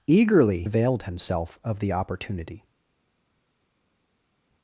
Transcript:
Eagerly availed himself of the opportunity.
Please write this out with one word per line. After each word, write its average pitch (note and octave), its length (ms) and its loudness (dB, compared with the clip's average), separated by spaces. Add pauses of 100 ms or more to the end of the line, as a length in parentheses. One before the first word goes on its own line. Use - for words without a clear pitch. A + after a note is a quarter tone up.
Eagerly A#2+ 560 4
availed A2+ 400 0
himself F2 600 -4
of G#2+ 180 -6
the G2+ 120 -2
opportunity. F2+ 720 -6 (2000)